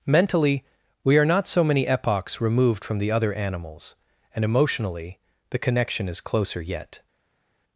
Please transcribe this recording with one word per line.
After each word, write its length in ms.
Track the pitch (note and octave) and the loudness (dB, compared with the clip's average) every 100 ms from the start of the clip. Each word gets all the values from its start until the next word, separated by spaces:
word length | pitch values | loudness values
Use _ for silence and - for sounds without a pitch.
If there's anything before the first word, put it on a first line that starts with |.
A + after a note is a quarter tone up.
Mentally, 580 | - D3+ G3 E3+ D3 C#3 _ _ _ _ | 4 2 4 2 2 0 _ _ _ _
we 140 | C3+ D3+ | 4 4
are 80 | |
not 220 | D3+ F3+ F#3+ | 4 2 2
so 160 | F3+ | 2
many 240 | D#3 C#3 C3 | 4 2 2
epochs 540 | C3 - G2+ - - | -2 0 -2 -4 -2
removed 420 | A2+ A#2 B2+ G#2 | 0 2 2 0
from 140 | - G#2 | -4 -4
the 140 | G#2 | 0
other 220 | A2+ A2 | 0 0
animals, 640 | G2+ G2 F#2 E2 D#2 - - _ _ _ | -2 -4 -6 -10 -10 -12 -12 _ _ _
and 80 | - | -4
emotionally 760 | A2 A#2+ D3 - G#2 E2+ E2+ - _ _ _ | 0 2 2 0 -4 -6 -12 -16 _ _ _
the 80 | B2+ | -4
connection 480 | - B2 A#2+ - F#2+ | 0 0 -2 -4 -4
is 140 | E2+ | -6
closer 400 | - A2+ G2 F2 | -2 -2 -2 -4
yet. 400 | E2 E2 - - _ _ _ _ _ _ _ | -8 -8 -10 -20 _ _ _ _ _ _ _